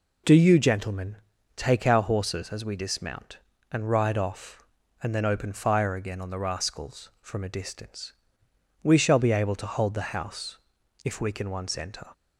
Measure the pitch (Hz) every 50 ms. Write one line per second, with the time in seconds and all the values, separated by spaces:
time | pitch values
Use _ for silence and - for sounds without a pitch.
0 | _ _ _ _ _ - 156 165 165 180 180 156 123 131 110 101 - 107 101 98
1 | 92 98 107 - _ _ _ _ _ _ _ - - 131 127 120 - 131 117 113
2 | 107 - 113 107 101 - - 85 87 - 110 107 110 110 101 90 95 95 - -
3 | - 82 62 - - _ - - _ _ _ _ _ _ - 117 107 110 113 110
4 | 107 107 107 107 95 90 95 - - - - - _ _ _ _ _ _ _ _
5 | - 117 110 110 107 107 104 101 - 101 101 - - 113 107 107 104 98 92 95
6 | 95 95 92 92 95 92 92 95 98 92 92 90 - - - - 76 69 - -
7 | - - _ _ _ - - 101 95 90 - 98 92 - - - - - - -
8 | - - _ _ _ _ _ _ _ _ _ _ _ _ _ _ - 156 165 151
9 | - - 151 127 123 120 110 104 107 101 101 - - 107 - - 110 101 104 104
10 | 92 - - 95 80 - - - - - - _ _ _ _ _ _ _ _ _
11 | _ - - - 117 107 104 - 104 98 95 92 92 92 - - 78 95 104 -
12 | - - - _ _ _ _